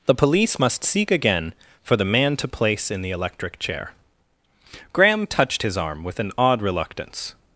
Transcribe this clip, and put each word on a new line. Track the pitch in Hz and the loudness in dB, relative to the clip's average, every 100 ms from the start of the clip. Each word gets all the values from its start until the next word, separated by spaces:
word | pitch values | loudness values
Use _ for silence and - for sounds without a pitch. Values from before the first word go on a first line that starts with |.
The | - | 2
police | 131 143 180 220 - | 2 4 4 0 2
must | 196 - | 0 0
seek | - 202 208 | -2 -2 0
again | 175 117 90 80 - - _ | 2 2 0 -2 -10 -20 _
for | - 113 | 0 2
the | |
man | 95 113 143 143 | 4 2 2 0
to | 131 | -6
place | - 110 107 - | -2 0 0 -4
in | 98 | -4
the | 92 | -4
electric | 90 90 - 90 - | -4 -6 -6 -10 -8
chair." | - 76 - _ _ _ _ _ _ _ _ - - | -8 -8 -10 _ _ _ _ _ _ _ _ -20 -8
Graham | - 202 214 | 2 4 4
touched | 208 - 135 - | 0 0 0 0
his | 110 90 | -2 -2
arm | 80 76 | -4 -6
with | 87 87 | -8 -6
an | 104 - | -6 2
odd | 127 123 | 2 2
reluctance. | 101 90 80 - - - - - _ | 0 -2 -4 -8 -12 -12 -14 -16 _